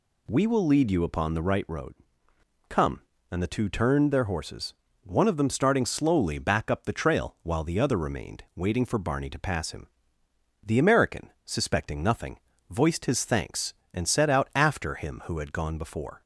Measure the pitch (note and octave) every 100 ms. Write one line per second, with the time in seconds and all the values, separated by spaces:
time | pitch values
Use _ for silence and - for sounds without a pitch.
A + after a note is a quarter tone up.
0 | _ _ - A#2 A3 A#3 E3 C#3+ B2 F#2
1 | E2+ - D#2+ D#2+ F2 G2 - D#2+ B1+ -
2 | _ _ _ _ _ _ _ - A#2+ C2
3 | _ _ _ F2+ F2+ - G#2 - A#2 C#3+
4 | D3 C#3 G#2+ E2+ - A#1+ - _ _ _
5 | F#2+ F#2+ G#3+ D#3 C#3 - C3+ C3+ A#2+ -
6 | D#3 E3+ F2 C#2+ C#2 G#2+ - B2 - -
7 | D#3+ C#3 A#1 _ E2 D#2+ D#2+ F2+ C3+ G#2+
8 | D2 C#2 G1+ G#1+ - - F#2+ A2+ B2 A#2
9 | F2 C#2 C2+ D2 - E2+ D2+ - - _
10 | _ _ _ _ _ _ G#2 A2+ F3+ A3+
11 | A2 - - _ - - - D#2+ - D2
12 | F2+ A2+ C#2+ A1+ _ _ _ F#2 D#3+ -
13 | - B2 - A2+ C#2 - - _ _ -
14 | E2+ - D3+ C3+ - C3+ D3+ - D#2 C#2
15 | D#2+ B1 - E2 D2 - D#2 D#2+ D#2+ E2
16 | C#2 -